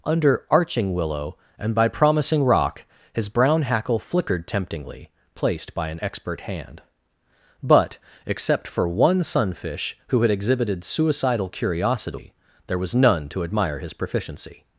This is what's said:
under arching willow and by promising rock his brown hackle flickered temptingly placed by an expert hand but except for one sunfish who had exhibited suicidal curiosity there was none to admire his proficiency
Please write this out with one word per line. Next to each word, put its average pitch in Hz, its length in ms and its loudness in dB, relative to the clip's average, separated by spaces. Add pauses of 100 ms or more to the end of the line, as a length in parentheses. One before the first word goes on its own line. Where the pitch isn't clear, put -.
under 151 460 2
arching 123 460 2
willow 78 420 -2 (220)
and 110 160 -2
by 113 120 4
promising 151 560 2
rock 85 420 2 (280)
his 107 160 -2
brown 143 320 4
hackle 117 380 0
flickered 98 480 -2
temptingly 73 640 -6 (240)
placed 95 400 -4
by 80 140 -4
an 80 100 -8
expert 90 420 -6
hand - 400 -10 (800)
but 131 360 4 (280)
except - 400 -2
for 90 220 0
one 156 360 4
sunfish 90 760 -4 (100)
who 117 140 2
had 113 100 2
exhibited 104 540 -2
suicidal 127 640 0
curiosity 98 800 -4 (360)
there 92 100 -2
was 90 180 -2
none 95 340 4
to 90 140 -4
admire 85 360 -2
his 80 120 -8
proficiency - 720 -8 (160)